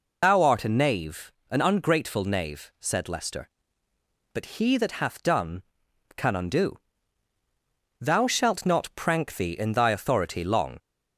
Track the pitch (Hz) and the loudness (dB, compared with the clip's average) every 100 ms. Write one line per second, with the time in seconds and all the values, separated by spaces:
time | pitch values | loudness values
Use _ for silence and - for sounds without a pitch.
0 | _ _ 185 196 156 117 113 113 147 101 | _ _ 4 6 6 4 2 2 2 0
1 | 78 - - _ _ 135 175 202 151 160 | -4 -12 -18 _ _ 0 2 2 2 0
2 | - 107 98 98 78 73 - _ - 95 | 0 -4 0 -2 -4 -10 -16 _ -4 -4
3 | 87 82 - 69 - _ _ _ _ _ | -4 -6 -6 -8 -12 _ _ _ _ _
4 | _ _ _ - - - 226 262 220 - | _ _ _ -10 -10 -2 0 2 0 -2
5 | 139 - - 151 82 90 _ _ _ _ | -6 -2 0 0 0 -8 _ _ _ _
6 | _ - 127 92 90 143 196 - _ _ | _ -2 -2 0 0 0 -2 -6 _ _
7 | _ _ _ _ _ _ _ _ _ _ | _ _ _ _ _ _ _ _ _ _
8 | 123 180 247 - 240 185 185 170 - - | 0 2 2 2 0 0 0 0 -2 -6
9 | - 165 - - 90 - 110 110 120 104 | -2 0 -2 -4 -4 -2 -2 2 2 2
10 | - 120 85 - 87 110 69 - _ _ | 0 0 0 -4 0 0 -2 -8 _ _
11 | _ | _